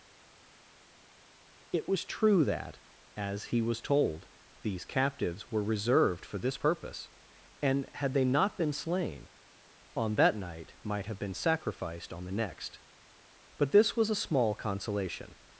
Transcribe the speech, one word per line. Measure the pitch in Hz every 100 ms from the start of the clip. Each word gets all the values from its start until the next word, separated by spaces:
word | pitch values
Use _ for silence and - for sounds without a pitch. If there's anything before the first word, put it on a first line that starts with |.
| - - - - - - - - - - - - - - - - -
It | 170 180
was | 190 -
true | - 214 196
that, | 117 80 78 - - - - -
as | 101 101 -
he | 120
was | 113 117
told, | - 143 117 80 - - - -
these | 107 92 -
captives | 135 139 - 95 87 -
were | 110
reserved | 104 107 107 139 123 87
for | - 98
this | 117 -
purpose, | 147 175 - - - - - - - -
and | 139 139 - -
had | 143
they | 131
not | 131 135 202 -
been | 156
slain | 143 165 180 127 69 57 - - - - - - -
on | 110 107
that | 170 107
night | 90 82 80 -
might | 107 104 98
have | 101
been | 98
sacrificed | 92 165 160 - - 85 85 -
on | 87 90
the |
next; | 101 104 - - - - - - - - - - -
but | 139
this | 202 220 -
was | 214
a | 214
small | - 143 113
consolation. | 104 110 101 - 101 95 - 104 - -